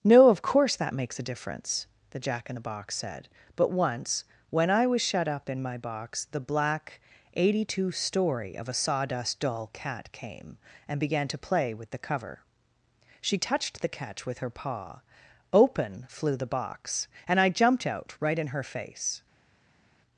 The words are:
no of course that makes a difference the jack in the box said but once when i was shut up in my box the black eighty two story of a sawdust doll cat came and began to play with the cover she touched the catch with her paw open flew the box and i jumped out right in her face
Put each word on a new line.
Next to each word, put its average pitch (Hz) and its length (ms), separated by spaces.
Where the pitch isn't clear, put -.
no 247 260
of 196 120
course 277 360
that - 180
makes 131 240
a 135 40
difference - 640
the 139 100
jack 123 300
in 127 60
the 120 80
box 107 340
said 92 320
but - 160
once 139 500
when 165 220
i 226 160
was 247 140
shut 170 260
up 143 220
in 131 120
my 127 160
box 113 540
the 151 80
black 147 600
eighty 208 380
two 185 200
story 131 680
of 117 120
a 127 40
sawdust 131 680
doll 117 320
cat - 400
came - 440
and 143 140
began 147 260
to - 180
play 139 300
with 110 160
the 123 80
cover 113 440
she - 160
touched - 440
the 160 80
catch - 360
with 123 140
her 123 120
paw 110 500
open 127 540
flew 143 300
the 123 100
box 110 640
and 185 140
i 190 80
jumped 233 360
out 110 360
right 156 180
in 147 160
her 139 80
face - 580